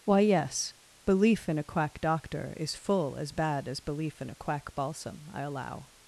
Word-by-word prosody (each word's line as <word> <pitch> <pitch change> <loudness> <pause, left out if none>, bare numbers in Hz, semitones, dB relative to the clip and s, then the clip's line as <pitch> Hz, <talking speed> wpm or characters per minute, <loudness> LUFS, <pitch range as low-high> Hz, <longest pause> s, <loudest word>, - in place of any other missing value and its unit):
"Why, 200 -1 +7
yes; 180 -10 +4 0.3
belief 205 +1 +6
in 160 -3 +1
a - - -2
quack 150 -1 -2
doctor 160 -2 -1
is 155 -3 -2
full 195 -3 0
as 145 -1 -5
bad 150 -4 0
as 130 +3 -4
belief 155 0 -5
in - - -7
a - - -11
quack 150 -2 -5
balsam, 150 +4 -6
I - - -6
allow. 140 -3 -7
155 Hz, 190 wpm, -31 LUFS, 145-180 Hz, 0.3 s, Why